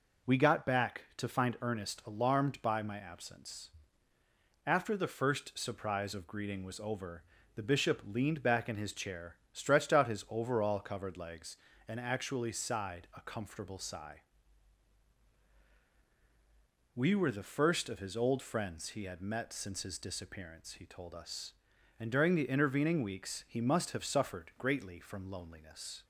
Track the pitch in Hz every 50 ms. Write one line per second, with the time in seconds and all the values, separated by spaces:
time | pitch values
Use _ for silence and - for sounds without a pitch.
0 | _ _ _ _ _ - 131 131 147 147 156 - - - 127 127 120 110 - -
1 | - - - - - 120 - 131 123 123 113 - 123 120 120 107 101 - - -
2 | - 110 107 104 120 127 135 139 139 143 127 - - 113 110 110 104 107 101 104
3 | 101 90 87 - - - - - - - - - - - - - - _ _ _
4 | _ _ _ _ _ _ _ _ _ _ _ _ _ 143 160 185 180 - 220 196
5 | 175 - - - 131 135 139 - - - _ - - - 110 - - 107 101 101
6 | 101 101 101 101 87 - - 104 104 101 101 95 92 92 92 - 107 107 110 95
7 | 95 87 85 85 - _ - _ _ _ _ - - 104 143 143 - 175 151 -
8 | - 104 98 120 131 151 160 147 123 123 120 117 117 - 113 101 107 101 - -
9 | - 101 92 85 85 85 - _ _ _ _ - - - 139 151 147 - 165 147
10 | 135 117 110 98 - - 110 113 117 123 127 110 104 104 104 98 - - 104 98
11 | 95 95 85 90 85 85 85 80 - - - _ _ - - - - - 113 120
12 | 120 120 127 127 - - 139 127 120 117 101 - - - 123 110 101 95 87 85
13 | - - - - - - - 117 107 92 - - 101 90 95 92 - - - 82
14 | 76 76 73 76 _ _ _ _ _ _ _ _ _ _ _ _ _ _ _ _
15 | _ _ _ _ _ _ _ _ _ _ _ - _ _ _ _ _ _ _ _
16 | _ _ _ _ _ _ _ _ _ _ _ - _ _ _ _ _ _ _ 123
17 | 123 170 208 202 180 143 101 101 95 - - - 147 165 170 - - - 113 95
18 | 101 95 87 113 120 127 135 127 - - - 113 104 92 82 76 - - - 110
19 | 101 92 90 85 95 101 113 113 107 - - - - 104 95 - - 98 90 -
20 | - 98 - - 98 - - 101 92 80 82 82 - - - - - - - -
21 | 87 85 85 85 82 - - - - - - _ _ _ _ _ _ _ _ _
22 | 113 113 123 139 151 175 185 160 135 - 135 139 151 139 131 143 147 160 175 160
23 | 117 98 95 95 - - - - - _ - 120 117 123 151 175 - - - -
24 | - - - 143 131 - - 90 80 - _ _ - 127 143 131 104 92 87 82
25 | - - - 101 92 95 98 90 87 82 82 80 78 76 78 - - - - -
26 | -